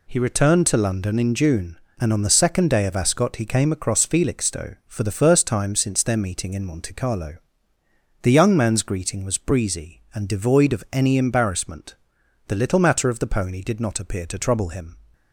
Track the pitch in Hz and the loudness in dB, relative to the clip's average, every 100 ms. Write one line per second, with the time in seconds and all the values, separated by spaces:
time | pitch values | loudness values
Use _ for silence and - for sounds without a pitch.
0 | - 127 123 - 143 175 170 123 98 95 | -6 -2 -2 2 4 4 2 2 0 -2
1 | 101 113 120 117 151 117 87 82 _ - | -2 0 0 2 2 2 -4 -14 _ -2
2 | 117 110 101 - 175 - 175 117 98 95 | 0 0 2 2 2 2 2 2 0 0
3 | 90 - 123 - 110 127 147 156 - 110 | -2 -2 -4 -4 -2 0 0 0 -2 0
4 | - 160 175 - - - 80 - _ - | 0 0 0 -2 -6 -6 -12 -14 _ -4
5 | 107 - 147 170 - 107 101 104 107 92 | -4 2 4 4 2 -2 -2 -4 -4 -2
6 | - 113 95 90 92 98 95 82 - 92 | -2 -2 -2 -6 -8 -6 -8 -10 -12 -6
7 | 127 104 78 87 _ _ _ _ _ _ | -4 -4 -8 -14 _ _ _ _ _ _
8 | _ _ 123 135 196 185 113 110 - 98 | _ _ 4 6 6 6 4 2 -2 -6
9 | 90 98 95 - - 135 107 85 80 - | -6 -8 -8 -8 0 0 0 -6 -10 -20
10 | _ 110 101 104 113 139 143 113 - 135 | _ -10 -6 -4 2 4 4 0 -4 0
11 | 131 131 127 123 110 87 - 78 - _ | 2 2 2 0 0 -2 -8 -12 -18 _
12 | _ _ _ _ - 101 127 185 175 - | _ _ _ _ -8 -4 0 4 4 2
13 | 127 117 127 107 92 92 98 110 110 - | 0 -2 -2 -2 -2 -6 -8 -4 -4 -6
14 | 95 101 82 95 - 117 92 92 82 - | -6 -8 -6 -4 0 0 0 -6 -14 -18
15 | - _ _ | -20 _ _